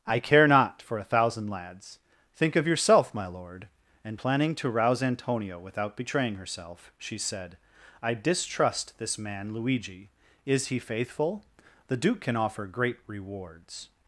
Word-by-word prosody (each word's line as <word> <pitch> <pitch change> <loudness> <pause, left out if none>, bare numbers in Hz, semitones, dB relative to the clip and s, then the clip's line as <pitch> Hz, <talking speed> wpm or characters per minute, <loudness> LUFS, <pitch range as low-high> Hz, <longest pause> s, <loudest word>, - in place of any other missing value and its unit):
"I 115 +1 +2
care 150 +5 +8
not 140 -2 +5
for 115 - -6
a 105 - -9
thousand 115 -2 +1
lads. 95 +2 -12 0.4
Think 160 -1 +1
of 165 -1 +3
yourself, 170 +7 +5
my 105 -5 -6
lord!" 90 +3 -14 0.4
And 110 0 -10
planning 140 +8 0
to 140 - -3
rouse 120 +2 +2
Antonio 120 -7 -3
without 105 +3 -7
betraying 125 -4 -2
herself, 85 -2 -12
she 110 - -9
said, 95 -4 -6 0.4
"I 115 0 -1
distrust 165 - -1
this 110 -1 -4
man 105 0 -8
Luigi. 105 -5 -4 0.4
Is 135 -1 +1
he 130 -4 -3
faithful? 150 - -4 0.4
The 130 - -1
Duke 200 - +1
can 120 - -2
offer 110 -1 -3
great 120 +4 -2
rewards." 95 -5 -13
115 Hz, 155 wpm, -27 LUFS, 100-130 Hz, 0.4 s, care